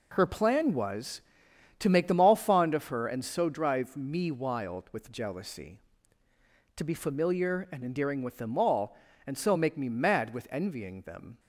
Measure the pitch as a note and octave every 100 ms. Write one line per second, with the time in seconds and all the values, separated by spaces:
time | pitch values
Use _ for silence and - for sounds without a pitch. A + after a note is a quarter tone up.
0 | _ - F3+ - A3 C#4 D#4+ C#3 G2+ G#2
1 | C3 - _ _ _ _ - _ G3+ F3+
2 | F3+ F3+ F3+ A3 - F#3 E3 D3+ - A#2+
3 | A#2 B2+ B2 - E3+ D#3 D#3 C3 B2 D3
4 | C3+ E3 F3 B2+ C3 A#2+ F#2+ F2+ - A2
5 | - A#2+ G#2+ F2+ - - D2 G2 _ _
6 | _ _ _ _ _ _ _ - D#3 E3
7 | D#3 C#3 E3+ F3+ F3+ F3+ F#3+ C#3+ B2 B2+
8 | C#3 C#3 B2 - A2+ C#3 A3+ A#2+ G#2 -
9 | - _ - F3+ G#3+ F3+ D#3 D#3 C3 A#2
10 | E3 F#3+ A2+ A#2 - C3+ G3 C#3 F#2+ F#2+
11 | F#2 F#2 F2+ A#2+